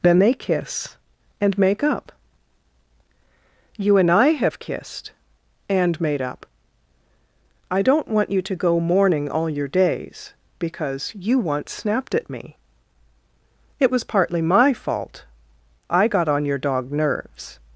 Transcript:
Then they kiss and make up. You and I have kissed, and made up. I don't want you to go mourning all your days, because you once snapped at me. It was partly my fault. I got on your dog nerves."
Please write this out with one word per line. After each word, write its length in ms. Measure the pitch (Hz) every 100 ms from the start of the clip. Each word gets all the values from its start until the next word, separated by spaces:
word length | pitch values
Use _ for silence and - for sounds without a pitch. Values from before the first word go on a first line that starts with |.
Then 200 | 175 180
they 140 | 202
kiss 640 | 262 - 156 147 - - - _ _ _ _
and 160 | 202 196
make 240 | 190 202
up. 300 | 302 247 - _ _ _ _ _ _ _ _ _ _ _ _ _ _ _ _ -
You 200 | 202 196
and 140 | 175
I 180 | 180 277
have 300 | 302 190 -
kissed, 540 | - - - - - _ _ _ _ _ -
and 320 | 196 175 156
made 200 | 160 143
up. 260 | 131 - - _ _ _ _ _ _ _ _ _ _ _ _
I 120 | 190
don't 260 | 196 302 -
want 220 | 214 -
you 100 | 190
to 140 | 180 180
go 240 | 180 170
mourning 480 | 170 185 196 151 143
all 200 | 156 165
your 200 | 143 139
days, 640 | 180 180 135 - - - _ _ _
because 540 | 165 - 147 139 -
you 240 | 208 185 262
once 320 | 180 147 -
snapped 440 | - 214 226 -
at 160 | 180 -
me. 260 | 127 - - _ _ _ _ _ _ _ _ _ _ _ _
It 140 | 254
was 120 | 254
partly 380 | - 208 - 170
my 320 | 160 190 277
fault. 520 | 247 - 107 101 - - _ _ _ _ _ _
I 180 | 175 220
got 220 | 208 160
on 160 | 147
your 140 | 143 139
dog 320 | 143 131 127
nerves." 680 | 147 151 123 - - - - _